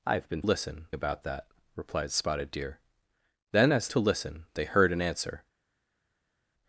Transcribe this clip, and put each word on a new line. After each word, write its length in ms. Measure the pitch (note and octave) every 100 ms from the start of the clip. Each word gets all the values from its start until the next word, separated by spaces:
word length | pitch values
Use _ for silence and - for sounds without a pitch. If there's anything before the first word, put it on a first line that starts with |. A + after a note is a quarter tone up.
"I 100 | -
have 120 | G#2+ -
been 120 | D#2+
listen 460 | G#2 F#2+ - D2+ D#2+
about 320 | D2+ D2 D2
that," 240 | - C2+ - _ _ -
replied 360 | - D#2 D2
Spotted 400 | - - D2+ C#2+
Deer. 280 | C#2+ C#2 - _ _ _ _ _ _ _
Then 200 | G#2 C3+
as 180 | C3+ -
to 80 | -
listen 460 | G#2 - - D#2+ -
they 140 | - D2+
heard 260 | G2+ F#2
an 80 | F2
answer. 420 | F2 E2 - - _ _ _ _ _ _ _ _ _ _ _ _